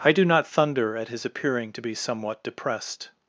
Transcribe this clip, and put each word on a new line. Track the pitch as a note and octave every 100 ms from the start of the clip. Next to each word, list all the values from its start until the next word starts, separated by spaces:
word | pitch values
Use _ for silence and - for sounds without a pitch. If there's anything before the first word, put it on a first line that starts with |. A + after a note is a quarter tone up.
I | D3
do | F#3
not | F3+ E3 -
thunder | - D3+ C3+ A2 A2+
at | A2
his | A#2+ B2
appearing | - C#3+ B2 A2+
to | G#2+
be | A#2
somewhat | G#2+ - A2+ G#2+ A2
depressed. | - - C#3 A2 - - - _